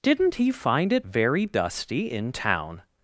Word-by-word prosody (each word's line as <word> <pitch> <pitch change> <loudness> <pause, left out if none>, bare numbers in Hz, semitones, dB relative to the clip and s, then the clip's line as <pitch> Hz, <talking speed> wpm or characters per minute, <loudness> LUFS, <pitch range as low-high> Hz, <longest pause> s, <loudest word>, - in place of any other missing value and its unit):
Didn't 345 +6 +3
he 245 +2 +2
find 190 - 0
it 255 0 +2
very 130 - +1
dusty 115 - -3
in 115 +2 -5
town? 85 -7 -2
140 Hz, 160 wpm, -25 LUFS, -, -, Didn't